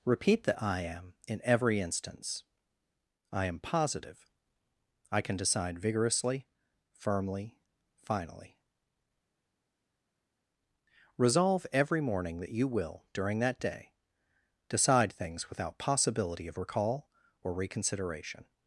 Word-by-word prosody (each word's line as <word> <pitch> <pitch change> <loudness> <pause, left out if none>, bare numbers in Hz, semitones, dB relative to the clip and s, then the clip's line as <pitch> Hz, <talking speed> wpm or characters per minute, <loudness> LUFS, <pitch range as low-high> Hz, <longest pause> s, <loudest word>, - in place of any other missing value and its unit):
Repeat 200 - +4
the - - +1
"I 100 -4 0
am" 85 +1 -9
in 110 -3 -5
every 120 -3 +4
instance. 85 -4 -4 0.9
"I 95 -1 -1
am 90 -2 -4
positive." 160 -3 -2 0.9
"I - - +3
can 95 - -4
decide 90 -2 +2
vigorously, 115 +6 +1 0.4
firmly, 100 +1 -3 0.4
finally." - - -6 2.6
Resolve 175 +9 +5
every 145 +5 +4
morning 90 - -2
that 90 - -8
you 120 +4 +1
will, 95 - -4
during 100 +2 -1
that 125 +1 +1
day, - - -6 0.7
decide - - +6
things 85 +1 -7
without - - -7
possibility 110 -11 +2
of 80 +2 -10
recall 110 +8 -2 0.3
or 90 -1 -4
reconsideration. 95 -3 -3
105 Hz, 105 wpm, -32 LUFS, 90-125 Hz, 2.6 s, decide